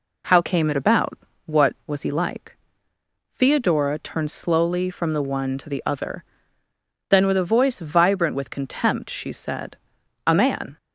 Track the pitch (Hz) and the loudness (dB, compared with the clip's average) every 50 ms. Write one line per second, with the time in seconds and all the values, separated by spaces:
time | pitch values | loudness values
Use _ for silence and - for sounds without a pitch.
0 | _ _ _ _ _ - 180 175 170 - - 170 156 156 143 143 135 202 226 180 | _ _ _ _ _ 4 4 4 4 2 -2 0 0 0 -2 0 2 2 2 2
1 | - - - _ _ _ _ _ _ - 151 151 143 131 - _ _ - 147 147 | 0 -2 -6 _ _ _ _ _ _ -2 2 2 2 2 0 _ _ -8 -8 -6
2 | - 147 143 156 175 - - - _ - - _ _ _ _ _ _ _ _ _ | -4 -4 -2 -2 -4 -4 -6 -10 _ -18 -20 _ _ _ _ _ _ _ _ _
3 | _ _ _ _ _ _ _ _ 254 262 294 294 233 185 160 151 143 143 147 156 | _ _ _ _ _ _ _ _ 2 2 2 2 2 2 2 2 2 0 -2 -4
4 | - - - 160 156 151 - - - 175 165 160 170 170 175 180 185 185 - - | -6 -6 -4 -4 -4 -2 -6 -6 -2 0 2 2 2 2 0 -2 -2 -4 -4 -4
5 | 170 160 156 151 143 135 135 135 135 135 131 135 - 143 143 135 - - 143 - | -4 -2 0 -2 -2 -2 -4 -4 -2 -4 -4 -6 -6 -6 -8 -4 -2 -4 -4 -4
6 | - - - 170 _ _ _ _ _ _ _ _ _ _ _ _ _ _ _ _ | -6 -8 -8 -10 _ _ _ _ _ _ _ _ _ _ _ _ _ _ _ _
7 | _ _ 196 190 190 196 190 190 180 175 220 233 262 269 - - 165 151 151 170 | _ _ 4 4 4 4 2 0 2 2 2 2 2 2 0 -4 -10 0 2 4
8 | 170 190 202 180 175 151 - 135 139 - - 143 135 - - - - 220 147 - | 4 4 2 2 0 -2 0 -4 -6 -6 -6 -6 -6 -6 -6 0 0 0 0 0
9 | - - - - - 135 131 - - - 135 131 135 - - _ _ _ _ _ | -6 -8 -12 -8 -8 -8 -10 -8 -6 -6 -6 -6 -8 -12 -14 _ _ _ _ _
10 | _ _ _ _ _ 165 160 180 226 269 - - - 143 147 _ _ _ | _ _ _ _ _ 2 2 4 2 2 0 -4 -10 -12 -14 _ _ _